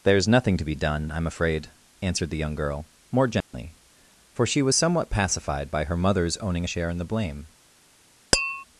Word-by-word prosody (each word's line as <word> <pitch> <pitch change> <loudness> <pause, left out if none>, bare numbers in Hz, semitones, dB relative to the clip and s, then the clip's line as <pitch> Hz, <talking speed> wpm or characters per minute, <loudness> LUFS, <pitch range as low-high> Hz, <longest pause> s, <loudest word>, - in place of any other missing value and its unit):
"There's 100 0 +5
nothing 110 -5 +5
to 85 - -5
be 75 - -3
done, 75 +1 -2
I'm 85 +1 -3
afraid," 80 -1 -2 0.3
answered 90 -3 -1
the 80 - -4
young 75 -1 -4
girl, 75 +1 -5 0.2
more 130 +2 +4
gently, 65 - -5 0.6
for 120 - +1
she 145 +4 +3
was 135 -1 +4
somewhat 165 +2 +3
pacified 85 -8 -1
by 75 0 0
her 85 +1 -3
mother's 90 -2 +2
owning 90 -5 -3
a - - -3
share 85 -1 -3
in 85 - -5
the 90 - -5
blame. 80 -8 -5
85 Hz, 185 wpm, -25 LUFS, 75-100 Hz, 0.6 s, There's